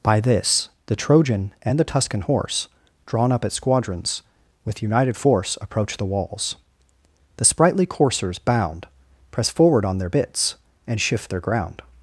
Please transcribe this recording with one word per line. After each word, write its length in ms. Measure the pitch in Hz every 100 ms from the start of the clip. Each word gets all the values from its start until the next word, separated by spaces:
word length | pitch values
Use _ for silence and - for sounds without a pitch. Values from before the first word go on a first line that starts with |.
By 160 | 107 107
this, 500 | 117 113 - - - _ -
the 80 |
Trojan 580 | 107 - 151 139 104 98 _
and 180 | 123 143
the 40 |
Tuscan 380 | 156 139 - 101
horse, 460 | - 127 - - - _ _ _
Drawn 260 | - 117 123
up 140 | 123
at 80 | 113
squadrons, 720 | - 131 131 113 87 - - _ _ _ _
with 160 | 113 -
united 360 | 107 113 131 110
force, 400 | 143 107 101 -
Approach 360 | - 113 101 -
the 80 |
walls: 500 | 98 98 87 98 - - _ _ _ _ _ _ _
the 100 | -
sprightly 440 | 117 - 160 190 180
coursers 520 | - 139 - 95 90
bound, 500 | - 120 87 82 - _ _ _ _
Press 160 | - 110
forward 380 | - 165 131 98
on 120 | 95
their 120 | 90
bits, 480 | 143 - - - - _ _ -
and 120 | 113
shift 300 | - 117 -
their 100 | 92
ground. 440 | 87 113 85 - - -